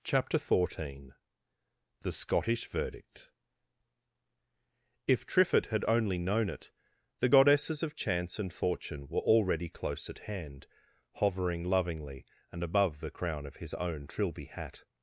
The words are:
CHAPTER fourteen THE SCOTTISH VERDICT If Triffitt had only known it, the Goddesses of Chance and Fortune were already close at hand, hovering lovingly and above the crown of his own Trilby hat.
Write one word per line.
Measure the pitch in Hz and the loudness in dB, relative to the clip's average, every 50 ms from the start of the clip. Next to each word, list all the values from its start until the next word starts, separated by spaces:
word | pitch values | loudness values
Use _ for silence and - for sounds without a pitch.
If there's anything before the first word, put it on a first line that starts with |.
| _ | _
CHAPTER | - 143 135 - - - 151 | 0 -2 -2 0 0 -2 -2
fourteen | - - 113 92 90 82 - - 78 71 67 71 69 65 - _ _ _ _ _ _ _ _ _ _ _ _ _ _ _ _ _ | 2 4 4 4 4 0 -2 -6 -6 -6 -6 -10 -14 -16 -18 _ _ _ _ _ _ _ _ _ _ _ _ _ _ _ _ _
THE | - 95 | -6 -4
SCOTTISH | 85 - - - 95 87 - - 117 - - | -4 -4 -2 0 0 0 2 0 -2 -4 -4
VERDICT | - - 80 73 65 64 - - _ _ - - _ _ _ _ _ _ _ _ _ _ _ _ _ _ _ _ _ _ _ _ _ _ _ _ _ _ _ _ _ _ _ _ _ _ _ _ | -6 -4 -4 -4 -4 -6 -12 -16 _ _ -20 -20 _ _ _ _ _ _ _ _ _ _ _ _ _ _ _ _ _ _ _ _ _ _ _ _ _ _ _ _ _ _ _ _ _ _ _ _
If | - 131 - - | 2 2 2 0
Triffitt | - - 185 185 - - 117 - | 0 4 4 4 6 4 2 2
had | - 110 107 104 | 2 -2 0 2
only | - 113 117 113 101 92 | 2 2 4 4 2 0
known | 90 87 92 101 113 110 92 | 0 0 2 2 2 2 0
it, | 73 - - - _ _ _ _ _ _ _ _ _ _ | -2 -6 -12 -20 _ _ _ _ _ _ _ _ _ _
the | - | 2
Goddesses | 131 139 135 135 143 143 147 - - 156 147 | 6 6 8 8 8 4 4 2 -4 -4 -4
of | 165 151 - | -4 -6 -6
Chance | - - - 92 87 90 87 - - | -6 -2 0 0 0 -2 -4 -4 -4
and | 98 92 | -4 -6
Fortune | - - 98 90 87 - - - 82 71 69 69 | -4 -2 0 0 0 -2 -4 -8 -8 -8 -8 -2
were | 80 90 | -4 0
already | - 104 110 117 101 92 85 80 90 | 4 4 4 4 4 2 0 0 -2
close | 80 - - - 76 71 - - - | -8 -6 -4 -4 -4 -4 -4 -6 -10
at | 69 - | -10 -10
hand, | - - 107 95 82 71 69 67 - _ _ _ _ _ _ _ _ _ _ | -8 -6 -6 -6 -6 -8 -10 -14 -16 _ _ _ _ _ _ _ _ _ _
hovering | - 107 101 90 95 92 87 87 85 85 | 0 0 0 2 0 0 0 0 0 0
lovingly | 90 92 92 87 87 82 80 76 71 67 65 - _ _ _ _ _ | 2 2 2 2 0 -4 -4 -6 -8 -10 -10 -12 _ _ _ _ _
and | - 85 | -6 -4
above | 87 80 87 101 101 87 76 73 | -4 0 2 2 2 2 0 -6
the | 80 76 | -8 -8
crown | - - 90 85 78 73 73 | -6 -4 -2 -2 -2 -2 -6
of | 71 - | -8 -8
his | - 82 73 - | -8 -8 -8 -6
own | - 87 87 82 73 71 | -4 -4 -4 -4 -6 -8
Trilby | - - - 104 90 76 76 76 | -8 -2 -2 -2 -2 -2 -6 -12
hat. | - - 87 80 69 - - _ _ _ _ | -10 -10 -10 -10 -10 -10 -16 _ _ _ _